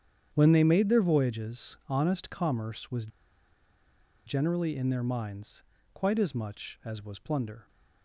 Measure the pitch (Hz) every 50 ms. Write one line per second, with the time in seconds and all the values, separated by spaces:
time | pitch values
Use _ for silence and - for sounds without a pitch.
0 | _ _ _ _ _ _ _ 147 151 156 165 160 156 160 165 185 214 196 233 233
1 | 190 175 160 147 135 123 110 113 110 110 120 - - - - _ _ - 135 135
2 | 151 175 190 - - - - - 180 160 131 113 110 110 110 - - - 127 120
3 | 110 110 _ _ _ _ _ _ _ _ _ _ _ _ _ _ _ _ _ _
4 | _ _ _ _ _ - - 135 143 165 175 175 170 160 147 135 127 131 131 127
5 | 120 123 127 120 110 104 101 101 104 - - - _ _ _ _ _ _ _ -
6 | - 196 214 220 208 147 - 123 110 104 104 - - - - _ _ 117 110 107
7 | 101 107 101 - _ - 156 139 120 107 110 117 - _ _ _ _ _ _ _